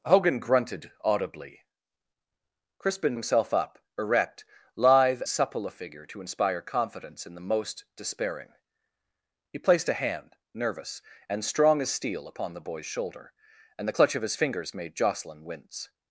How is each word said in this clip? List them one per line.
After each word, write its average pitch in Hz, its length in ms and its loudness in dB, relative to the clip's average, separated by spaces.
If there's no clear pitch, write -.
Hogan 170 360 6
grunted 113 520 2
audibly. 87 560 0
Crispin 165 340 0
himself 117 400 2
up, 85 260 -2
erect, 107 480 0
lithe 131 520 6
supple 120 400 -2
a 92 40 -6
figure 76 340 -14
to 101 160 -12
inspire 92 400 -2
confidence 104 640 -6
in 87 100 -14
the 87 60 -12
most 104 420 -2
despairing. 95 540 -6
He 139 80 -10
placed 170 300 4
a 131 40 0
hand, 98 440 -6
nervous, 107 480 -6
and 107 160 -4
strong 151 380 4
as 127 100 -4
steel, 85 340 -6
upon 87 280 -8
the 85 80 -10
boy's 80 240 -8
shoulder, - 480 -8
and 107 80 -6
the 107 80 -2
clutch - 240 4
of 123 60 -2
his 107 140 -4
fingers 104 400 -4
made 85 200 -10
Jocelyn 82 480 -4
wince. - 460 -14